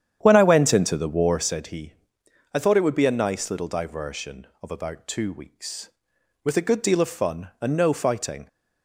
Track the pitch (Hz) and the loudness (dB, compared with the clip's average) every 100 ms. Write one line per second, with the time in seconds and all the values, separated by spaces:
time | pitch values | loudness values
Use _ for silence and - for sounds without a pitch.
0 | _ _ 214 214 190 160 143 110 87 78 | _ _ 6 8 8 6 6 2 2 -2
1 | 78 82 85 85 - 80 - 82 78 _ | -2 0 0 0 -4 -6 -10 -12 -14 _
2 | _ _ _ _ _ 143 202 202 170 147 | _ _ _ _ _ -2 2 2 2 2
3 | 139 120 104 95 - 90 85 85 82 78 | 0 2 -2 -2 -6 -6 -4 -6 -6 -8
4 | 76 69 71 67 - _ 85 82 82 80 | -10 -10 -14 -16 -20 _ -14 -10 -10 -10
5 | - - 107 78 73 _ - - - _ | -10 -6 -6 -8 -18 _ -14 -14 -16 _
6 | _ _ _ _ 147 160 175 226 202 175 | _ _ _ _ -2 -2 0 0 0 0
7 | 165 - 92 82 95 _ 120 156 170 143 | 0 -2 -4 -4 -14 _ -4 0 0 2
8 | 131 120 - 71 71 _ _ _ | -2 -2 -8 -12 -16 _ _ _